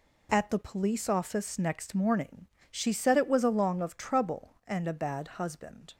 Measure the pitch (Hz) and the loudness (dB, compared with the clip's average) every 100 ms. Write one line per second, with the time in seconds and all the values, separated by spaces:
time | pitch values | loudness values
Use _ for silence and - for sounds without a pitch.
0 | _ _ - 208 208 208 - 190 196 226 | _ _ 0 0 2 -4 -4 -2 0 0
1 | - 196 - 208 - - 170 - - 196 | 0 0 0 -4 -4 -2 -2 -2 -4 0
2 | 202 226 - - 175 _ _ - 226 208 | 2 2 -2 -12 -20 _ _ -4 -2 2
3 | 254 262 277 262 240 214 196 180 170 - | 4 4 4 2 4 4 2 0 -4 -6
4 | - 262 190 143 - _ - 190 170 156 | 0 0 0 -6 -10 _ -6 -4 -2 -2
5 | 147 139 147 - 175 151 - - 160 | -4 -4 -8 -6 -6 -6 -16 -16 -20